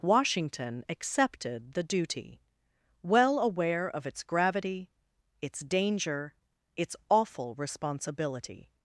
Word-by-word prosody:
Washington 160 - +2
accepted 135 - -1
the 175 - -1
duty, 170 -2 -3 0.6
well 250 +9 +6
aware 180 -5 +1
of 150 -1 -7
its 135 - -6
gravity, 185 +1 0 0.5
its 145 +1 -6
danger, 160 -3 0 0.4
its 170 0 -3
awful 200 - +3
responsibility. 145 -1 -5
170 Hz, 95 wpm, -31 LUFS, 145-195 Hz, 0.6 s, well